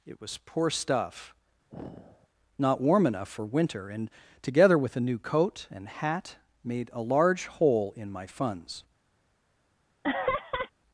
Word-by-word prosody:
It - - -17
was - - -9
poor 165 0 -1
stuff, - - -3 1.2
not 135 -2 +2
warm 170 +7 +6
enough - - -2
for 110 - -9
winter, 115 - -2
and, 110 +2 -7 0.3
together 170 +6 +7
with 130 -3 -2
a 125 - -1
new 120 -1 -1
coat 160 - -1
and 95 0 -14
hat, 160 +4 -5 0.3
made 120 0 -6
a 120 - -7
large 160 +10 +3
hole 110 - +2
in 100 -3 -11
my 95 0 -10
funds. 100 -7 -7
130 Hz, 130 wpm, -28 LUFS, 110-160 Hz, 1.2 s, together